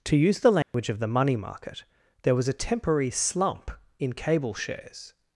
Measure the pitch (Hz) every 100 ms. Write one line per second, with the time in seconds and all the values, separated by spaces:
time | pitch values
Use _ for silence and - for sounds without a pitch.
0 | - 151 170 196 240 190 - 123 113 107
1 | 110 123 139 120 95 - - - - _
2 | _ _ 143 127 127 - - 233 165 151
3 | 131 - - 180 190 98 - - _ _
4 | 135 120 - 160 127 104 - - - -
5 | - _ _